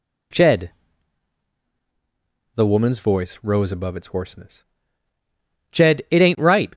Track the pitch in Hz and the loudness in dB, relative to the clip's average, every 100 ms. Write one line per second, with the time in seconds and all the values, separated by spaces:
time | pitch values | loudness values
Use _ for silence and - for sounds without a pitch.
0 | _ _ _ - 170 107 87 _ _ _ | _ _ _ 2 2 2 -6 _ _ _
1 | _ _ _ _ _ _ _ _ _ _ | _ _ _ _ _ _ _ _ _ _
2 | _ _ _ _ _ - 107 104 120 127 | _ _ _ _ _ -2 0 2 0 -2
3 | 110 95 90 - 104 104 98 92 92 92 | -2 -2 -4 -10 -4 -2 -2 -6 -8 -10
4 | - 92 92 - 90 - _ _ _ _ | -10 -10 -10 -16 -20 -20 _ _ _ _
5 | _ _ _ _ _ _ _ - 160 147 | _ _ _ _ _ _ _ 2 2 2
6 | - 170 180 175 160 202 104 | 0 2 2 2 0 0 -2